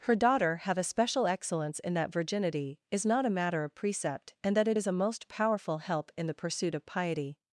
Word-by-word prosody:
Her 240 -3 +6
daughter 235 -7 +5
have 185 +1 -1
a - - +2
special 235 +7 +2
excellence 165 -4 -1
in 175 - -3
that 165 -2 0
virginity 160 -5 -2
is 200 +1 0
not 235 +5 +4
a 250 - +2
matter 175 -5 +1
of 150 0 -8
precept, 180 -9 -3
and 200 +1 +2
that 215 0 +5
it 220 -1 +4
is 210 -1 +1
a 190 - +2
most 200 +5 -1
powerful 210 -7 0
help 155 -2 -3
in 165 -1 -3
the 155 - -3
pursuit 170 +1 -2
of 150 -2 -6
piety. 160 -6 -3
180 Hz, 220 wpm, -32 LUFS, 160-210 Hz, -, Her